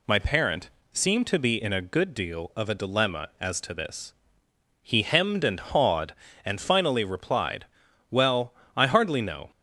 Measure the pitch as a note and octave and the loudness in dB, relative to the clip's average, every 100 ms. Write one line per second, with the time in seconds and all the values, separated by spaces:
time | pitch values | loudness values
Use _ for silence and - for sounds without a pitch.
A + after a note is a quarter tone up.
0 | - G#2 - D3 B2 E2 - _ _ - | 2 0 2 0 0 -2 -8 _ _ -2
1 | F#3 A3 A#3+ F3 B2+ A2+ G#2+ F#2+ F2+ D#3+ | 0 0 0 0 2 0 0 -2 0 -2
2 | F#3+ C3 F2 E2 E2+ - G#2+ G#2 G2 G#2 | -2 -4 -6 -6 -8 -6 -4 -4 -2 0
3 | G#2+ D#2+ D2+ _ - - - F2 D#2+ - | 0 -2 -10 _ -6 -6 -8 -8 -8 -10
4 | - _ _ _ _ _ _ _ - A2+ | -16 _ _ _ _ _ _ _ -2 0
5 | G#2 D#3+ G3 G3+ C#3 F#2 - D#3+ A#2+ D#2+ | 2 2 2 0 0 -2 -2 2 2 2
6 | D#2 - - - - G2+ - F#3+ E3+ B2 | -4 -12 -20 -12 -8 -6 2 2 4 0
7 | G2 F#2 - B2 D#2+ G#1 - _ _ _ | -2 -6 -2 -2 -2 -6 -14 _ _ _
8 | _ A#2+ C3 B2 A#2+ _ _ - C3+ G#3+ | _ 2 4 2 -4 _ _ 0 6 6
9 | G#3+ C#3 G2+ D2 - _ | 4 0 -2 -6 -12 _